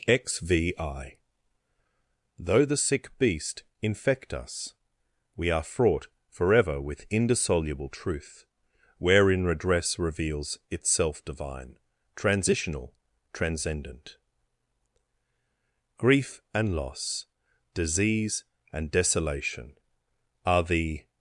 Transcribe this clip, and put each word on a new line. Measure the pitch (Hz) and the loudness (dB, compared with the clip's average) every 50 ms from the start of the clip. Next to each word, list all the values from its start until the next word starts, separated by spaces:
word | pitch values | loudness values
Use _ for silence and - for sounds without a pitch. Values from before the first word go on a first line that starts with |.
| - | 4
X | - 120 135 - - - - | 4 2 2 2 -6 -8 -8
V | - 85 92 80 82 90 - - | 0 0 2 2 2 0 -2 -4
I | 82 73 67 69 65 - - _ _ _ _ _ _ _ _ _ _ _ _ _ _ _ _ _ _ _ _ _ _ _ _ | -6 -6 -6 -8 -12 -14 -16 _ _ _ _ _ _ _ _ _ _ _ _ _ _ _ _ _ _ _ _ _ _ _ _
Though | - 85 87 95 127 147 | -12 -4 2 4 4 4
the | 139 147 | 2 0
sick | 139 - - - - - - - - | 0 2 0 0 -2 -2 -10 -2 2
beast | 135 117 87 78 - - - - _ _ _ _ - | 2 2 2 0 -6 -10 -12 -12 _ _ _ _ -4
infect | 107 104 - - 139 131 - - _ - | -4 -4 0 0 0 0 0 -4 _ -10
us, | - - - - - - - _ _ _ _ _ _ _ _ _ _ _ _ _ | -10 -8 -10 -12 -12 -12 -14 _ _ _ _ _ _ _ _ _ _ _ _ _
we | - 85 85 | -2 0 2
are | 82 80 78 | 2 0 -2
fraught | - - - 123 104 80 67 - - _ _ _ _ | -4 -2 2 4 4 4 2 -4 -12 _ _ _ _
Forever | - - 87 92 104 120 107 87 73 69 | -4 0 2 6 6 6 4 2 -2 -4
with | 71 73 73 - - - | -6 -8 -8 -10 -8 -2
indissoluble | 104 110 120 117 123 - - - 95 85 80 76 71 69 71 67 | 0 0 2 2 2 0 2 2 2 2 2 -2 -4 -6 -8 -10
Truth, | - - - 98 80 71 - - - - _ _ _ _ _ _ _ _ _ _ _ | -12 -8 -6 -6 -6 -6 -8 -14 -20 -20 _ _ _ _ _ _ _ _ _ _ _
Wherein | _ - 87 95 101 98 98 95 92 90 | _ 2 6 8 8 8 8 6 4 2
redress | 87 85 73 - 92 90 85 - - - - | 0 0 0 2 2 2 2 2 -2 -2 -2
reveals | 87 82 76 - 80 78 76 73 73 - - - _ _ | -2 -4 -2 -2 -4 -4 -2 -4 -6 -8 -10 -12 _ _
itself | - 82 - - - - 87 78 73 - _ | -10 -4 -2 0 2 2 2 0 -2 -6 _
divine, | - 71 - 76 69 67 65 64 64 57 _ _ _ _ _ _ _ _ | -12 -10 -8 -8 -8 -8 -10 -12 -16 -20 _ _ _ _ _ _ _ _
Transitional, | - - 104 101 101 92 - - - - 90 76 67 62 - _ _ _ _ _ _ _ _ | -2 0 0 2 2 2 0 0 0 -2 -6 -6 -8 -10 -12 _ _ _ _ _ _ _ _
transcendent. | - - 87 82 82 76 - 82 78 73 69 69 64 65 _ - - _ _ _ _ _ _ _ _ _ _ _ _ _ _ _ _ _ _ _ _ _ _ _ _ _ _ _ _ _ _ _ _ _ _ _ _ | -6 -4 -2 -2 -2 -4 -4 -6 -6 -6 -8 -12 -14 -16 _ -20 -20 _ _ _ _ _ _ _ _ _ _ _ _ _ _ _ _ _ _ _ _ _ _ _ _ _ _ _ _ _ _ _ _ _ _ _ _
Grief | - - 120 139 139 131 - - - _ _ - | 0 4 4 4 4 2 -4 -12 -20 _ _ -2
and | 104 110 104 87 | -2 0 0 0
loss, | 78 67 65 67 - - - - - - _ _ _ _ _ _ _ _ _ _ | -2 -4 -6 -10 -10 -8 -8 -8 -10 -10 _ _ _ _ _ _ _ _ _ _
Disease | 92 85 78 78 95 101 110 110 110 110 107 - - _ _ _ _ _ _ | -4 -2 -2 0 0 0 2 0 0 -2 -4 -6 -8 _ _ _ _ _ _
and | - 76 80 76 | -8 -8 -6 0
desolation, | - - 107 - - 87 80 76 71 69 - - - - 60 73 - _ _ _ _ _ _ _ _ _ _ _ _ _ _ | 0 0 2 2 0 0 -2 -2 -4 -4 -6 -8 -10 -10 -16 -18 -20 _ _ _ _ _ _ _ _ _ _ _ _ _ _
are | 90 90 87 85 | 2 2 2 4
the | 87 90 85 82 80 78 73 _ _ _ _ | 2 0 0 0 -2 -6 -8 _ _ _ _